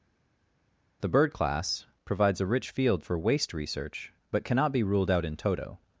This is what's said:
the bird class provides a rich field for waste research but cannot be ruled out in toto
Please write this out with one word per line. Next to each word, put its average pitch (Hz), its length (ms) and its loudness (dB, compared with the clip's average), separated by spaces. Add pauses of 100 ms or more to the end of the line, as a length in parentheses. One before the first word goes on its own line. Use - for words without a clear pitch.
(1000)
the 95 80 -2
bird 143 240 2
class 73 540 -4 (180)
provides 98 340 2
a 98 60 0
rich 120 240 -2
field 120 340 0
for 87 140 -2
waste 107 380 -2
research 76 580 -8 (160)
but 104 140 -2
cannot 135 280 2
be 131 120 2
ruled 98 260 2
out 90 160 4
in 78 100 -4
toto 73 440 -2 (200)